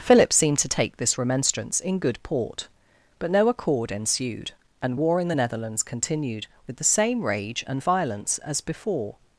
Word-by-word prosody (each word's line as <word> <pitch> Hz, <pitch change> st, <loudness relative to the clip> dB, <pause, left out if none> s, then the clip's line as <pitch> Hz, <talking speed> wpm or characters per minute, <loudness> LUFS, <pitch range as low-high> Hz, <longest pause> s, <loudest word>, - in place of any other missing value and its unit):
Philip 250 Hz, -1 st, +7 dB
seemed 150 Hz, -2 st, +6 dB
to -, -, +3 dB
take -, -, -1 dB
this 120 Hz, -1 st, +2 dB
remonstrance 130 Hz, +2 st, +1 dB
in 185 Hz, +2 st, -2 dB
good 130 Hz, -, -2 dB
port; -, -, -5 dB, 0.5 s
but 170 Hz, -, -4 dB
no 205 Hz, +5 st, +5 dB
accord 140 Hz, -, -2 dB
ensued, 110 Hz, +3 st, -2 dB, 0.3 s
and 125 Hz, 0 st, -3 dB
war 165 Hz, +5 st, +2 dB
in 175 Hz, -, -2 dB
the 170 Hz, -, -1 dB
Netherlands 115 Hz, -6 st, -1 dB
continued 120 Hz, -3 st, -4 dB, 0.2 s
with 130 Hz, -1 st, -12 dB
the -, -, -10 dB
same 220 Hz, +7 st, +4 dB
rage 105 Hz, +3 st, -3 dB
and 135 Hz, 0 st, -5 dB
violence 170 Hz, -, 0 dB
as 145 Hz, -1 st, -3 dB
before. 160 Hz, -, -5 dB
135 Hz, 175 wpm, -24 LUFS, 115-170 Hz, 0.5 s, Philip